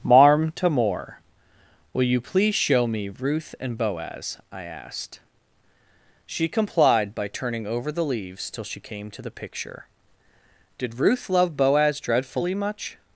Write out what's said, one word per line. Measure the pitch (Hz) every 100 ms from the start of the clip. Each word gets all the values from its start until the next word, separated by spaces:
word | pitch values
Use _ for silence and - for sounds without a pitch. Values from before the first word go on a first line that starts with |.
"Marm | 123 127 143 151 160
Tamor, | - 180 143 110 87 - - _ _ _ _ _ _ _
will | 131
you | 127 123
please | - 190 208
show | - - 127 120
me | 110 101
Ruth | 131 131 156 - -
and | 127 113
Boaz?" | 110 85 82 - - - _
I | 98
asked. | 87 78 64 - - - _ _ _ _ _ _ _ _ _ _
She | - - 165
complied | - 214 - 143 117 104
by | 107 104
turning | - 127 117 107
over | 120 135
the | 151
leaves | 156 120 92 95 -
till | -
she | 107 107
came | - 104 104
to | -
the | 110
picture. | - 101 - - - - _ _ _ _ _ _ _ _ -
"Did | 123 117
Ruth | 165 247 -
love | 185 180
Boaz | 143 135 147 151 143
dreadfully | - 120 135 - 180
much?" | 196 101 - - - _